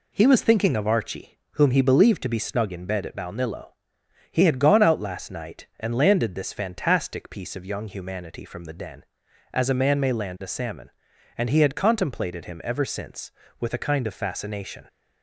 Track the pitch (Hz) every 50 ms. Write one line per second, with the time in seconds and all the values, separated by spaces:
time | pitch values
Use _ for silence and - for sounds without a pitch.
0 | _ _ _ - 214 269 277 - - - 233 190 - 175 131 107 104 107 113 113
1 | - - - - - _ _ _ _ _ _ - 147 135 123 131 127 131 131 143
2 | 202 240 202 - - 120 117 110 - - - 123 113 98 87 85 90 90 107 104
3 | 90 - - - 90 87 95 117 127 117 64 58 60 - _ _ _ _ _ _
4 | _ _ _ _ _ _ _ 160 196 170 139 127 143 147 190 226 214 170 156 87
5 | 101 98 92 - - - 95 82 80 82 85 - - _ _ - - 117 117 123
6 | 143 185 208 180 120 104 90 95 95 - - - 104 92 87 - - 165 180 -
7 | - - - 87 _ - - 101 90 - - 95 90 95 101 101 110 101 - 101
8 | 90 95 95 92 90 82 - - - - - 90 87 80 80 87 92 80 69 69
9 | _ _ _ _ _ _ _ _ _ _ - 131 127 127 131 127 131 139 143 143
10 | 139 131 120 113 104 92 90 92 95 90 - - 127 117 92 71 60 - _ _
11 | _ _ _ _ _ _ _ - 120 120 135 156 151 139 139 - - 214 233 -
12 | 185 143 - - 107 90 90 87 85 - 85 82 - 95 120 139 139 - - -
13 | 85 60 - - - - _ _ _ _ _ _ 120 117 - - - - 147 139
14 | 123 107 - - 104 95 90 - - 107 107 101 98 - - 101 - - _ _
15 | _ _ _ _